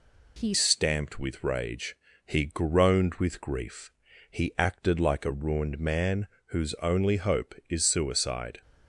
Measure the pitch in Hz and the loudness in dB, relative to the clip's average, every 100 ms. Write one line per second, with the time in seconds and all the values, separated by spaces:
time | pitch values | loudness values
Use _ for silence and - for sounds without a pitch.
0 | _ - - - 113 101 - - 80 76 | _ -20 -20 -6 -2 0 2 2 2 0
1 | 73 - 67 - 69 64 60 60 - - | -4 -6 -6 -4 -2 -2 -4 -8 -10 -14
2 | _ _ - 80 73 - 82 87 92 95 | _ _ -2 0 0 -2 2 6 6 6
3 | 92 - 90 - - 65 57 - - _ | 2 0 -2 -2 -6 -6 -6 -14 -20 _
4 | _ - - - 87 - 87 - 92 82 | _ -20 -12 -4 -2 0 0 0 0 2
5 | 82 71 73 69 78 76 76 71 80 78 | 2 2 -2 -4 -2 0 -2 -2 -2 0
6 | 92 98 101 _ _ 87 78 - 85 90 | 0 -2 -4 _ _ -2 -2 -2 0 2
7 | 98 101 98 73 - - _ 82 - - | 2 2 2 0 -2 -16 _ -2 0 0
8 | 71 62 69 62 58 - _ _ | 0 -2 -4 -6 -8 -14 _ _